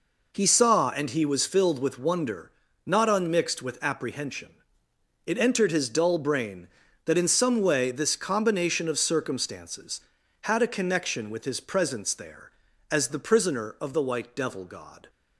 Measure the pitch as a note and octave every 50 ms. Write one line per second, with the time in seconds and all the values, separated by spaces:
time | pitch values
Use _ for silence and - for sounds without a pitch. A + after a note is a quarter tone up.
0 | _ _ _ _ _ _ _ - G3 F3 - - A#3+ A#3 A3 F#3 C#3+ B2 - C#3
1 | D3 C3 A2+ D#3+ D#3 C#3+ C#3 C3 - - - F#3+ F#3+ F3 D#3 B2 C3+ C3+ - B2
2 | B2 D#3+ F3+ F3 D#3 A#2 G2 E2 D#2+ - _ _ _ _ _ _ _ - F3 G#3+
3 | A3+ A3 G#3 F#3+ F3+ E3 E3 E3+ - - - - B2 B2+ A#2 - D3+ D3 C3+ -
4 | C3+ A#2 G2+ C#3 D3 C3+ - - - - _ _ _ _ _ _ _ _ _ _
5 | _ _ _ _ _ - - - G#3+ B3+ B3 - A3 F3 E3 D#3+ C3+ A#2 A2 D3+
6 | E3 F3+ F3 E3 C3+ C#3+ D3 C3+ A#2 G#2 F#2+ F2+ E2+ - _ _ _ _ _ _
7 | _ - D#3+ F3 F3 E3+ - - B3 B3+ B3 A3+ G3 F3+ D3+ C3 B2+ B2+ B2 C3
8 | D3+ - - - - - F#3+ G#3+ A3 A3+ G#3 F3+ F3 E3+ - - E3+ E3 D3+ C#3
9 | - - E3 D#3 - - C#3 A#2+ - - G#2 F2+ E2+ - - - - - - -
10 | _ _ _ _ _ _ _ _ - - A3 A#3 A#3+ A#3 - - F#3 F3+ F#3 F3
11 | - - - C3 A2 G#2 A2 A2+ - C#3+ A#2+ - - - - F#3+ F3+ D3 C3 G#2+
12 | F#2+ - - - F2 D#2+ D#2 - - - _ _ _ _ _ _ _ _ D#3 D3+
13 | C#3 - D3 C#3+ - - A3 A3+ F3 F#3 C#3+ A#2+ G#2+ A2 - _ D#3 C#3 C3 D#3+
14 | C#3 B2+ B2 A#2+ A2+ - _ - C3 B2 - F#2+ F#2 F2 G2 E2+ D2+ D2+ D#2+ -
15 | - - _ _ _ _ _